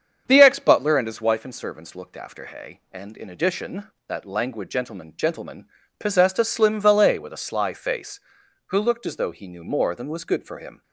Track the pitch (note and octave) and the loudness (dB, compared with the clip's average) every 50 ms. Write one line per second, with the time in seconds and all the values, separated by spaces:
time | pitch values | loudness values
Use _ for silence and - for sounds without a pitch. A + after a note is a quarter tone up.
0 | _ _ _ _ _ - C4 C#4 C#4+ C4+ - - - - C3 - C3 D3+ D#3 C3+ | _ _ _ _ _ 4 8 10 10 8 8 4 4 4 4 4 4 2 2 2
1 | A#2 A2 A2 - A2+ A2+ A2+ A2 - C3 - - - G2 D#2 - E2 - - F2+ | 0 -2 -6 0 2 2 2 2 -2 -12 -12 -8 -8 -8 -8 -10 -16 -14 -12 -12
2 | F#2 _ - - - - - - C2+ C#2 - A1+ G1+ C2 F2 _ _ _ - F2+ | -14 _ -12 -14 -14 -14 -14 -16 -16 -14 -14 -14 -14 -14 -16 _ _ _ -14 -14
3 | G2 G#2 A2 - A2 G2 F2+ - D#3+ F#3 - - F#2 E2+ B2 G3+ G3+ _ _ _ | -12 -12 -12 -12 -12 -14 -4 0 0 0 0 -2 -8 -8 -8 -10 -10 _ _ _
4 | _ - - E2 - G2 F#2+ G#2 A#2+ C3 A2+ A2+ F#2+ F2+ - B2+ B2 - A2+ F#2 | _ -8 -8 -8 -8 -4 -2 -2 -2 -2 -6 -8 -10 -4 -4 -6 -4 -6 -10 -14
5 | D#2+ D#2+ D#2 - - E3 E3+ - F#2+ - - F2+ G#3 _ _ _ _ _ _ _ | -14 -14 -6 -2 -2 -2 -2 -4 -12 -12 -12 -14 -18 _ _ _ _ _ _ _
6 | - G#3 F#3+ F#3 F3+ F#3 F#3 - A3 - - - A3 G#3+ G#3+ G#3+ G3 G#3 G#3 G#3 | -6 0 4 4 4 4 4 0 -2 -2 2 2 2 2 2 4 4 4 6 6
7 | G#3 E3+ G#2+ E2 D2 D2 D2+ - - - A2+ G#2+ G#2 F#2+ F#2 - - F#2+ D2+ A#1 | 6 4 4 0 -4 -10 -12 -12 -10 -6 -2 -2 -2 -2 -4 -4 -4 -2 -2 -2
8 | - - - - _ _ _ _ _ _ _ _ _ _ - G3+ G#3+ A#3 A#3 A3+ | -6 -14 -18 -18 _ _ _ _ _ _ _ _ _ _ -2 0 0 0 -2 -2
9 | - E3+ - - G#2+ F2+ D#2+ - G2+ F2+ F2 F2 E2 F#2+ C3+ C#3+ A2+ F2 F2 - | -4 -8 -4 -2 -4 -4 -4 -8 -14 -12 -12 -12 -8 -4 0 0 0 0 0 -4
10 | B2 D3 D#3 E3+ - - F#3 - - - E2+ C#2+ D#2+ C#2+ A1+ _ _ _ | -6 -8 -8 -10 -2 -2 -2 -2 -2 -10 -14 -12 -12 -16 -16 _ _ _